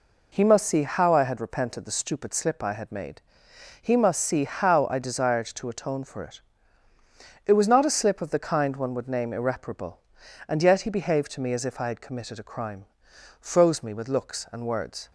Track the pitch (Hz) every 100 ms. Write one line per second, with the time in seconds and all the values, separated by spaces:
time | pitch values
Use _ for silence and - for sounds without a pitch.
0 | _ _ _ - 208 208 - 160 139 -
1 | 175 160 131 120 113 - 123 - 104 -
2 | - 151 127 - 165 - 104 104 107 101
3 | 76 - _ _ _ - - - - 240
4 | 208 156 - 160 139 - 190 165 139 131
5 | 127 120 127 120 113 - 123 - 139 135
6 | 131 107 82 - _ _ _ _ _ _
7 | _ _ - - - 208 208 247 294 -
8 | 214 190 160 151 - 160 139 135 127 123
9 | 123 127 120 104 123 123 - 107 90 -
10 | _ _ - - - 151 175 190 226 202
11 | 156 151 143 - 127 123 127 - 120 113
12 | - 127 110 110 - - 113 98 98 _
13 | _ - - _ - 180 175 156 113 107
14 | 113 135 - - - 117 117 110 69 -
15 | -